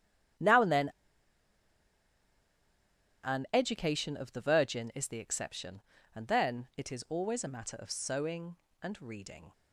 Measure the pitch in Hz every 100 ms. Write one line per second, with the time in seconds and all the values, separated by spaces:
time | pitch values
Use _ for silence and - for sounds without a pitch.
0 | _ _ _ _ 175 240 208 143 143 -
1 | _ _ _ _ _ _ _ _ _ _
2 | _ _ _ _ _ _ _ _ _ _
3 | _ _ - 135 135 - 254 - 160 151
4 | - 143 127 123 139 160 135 123 117 139
5 | - 117 - - 104 - 90 98 _ -
6 | _ 113 113 240 151 120 127 - 139 127
7 | - 165 196 240 147 123 107 - - -
8 | - 135 156 170 170 175 _ _ 180 208
9 | 127 107 95 - 165 _ _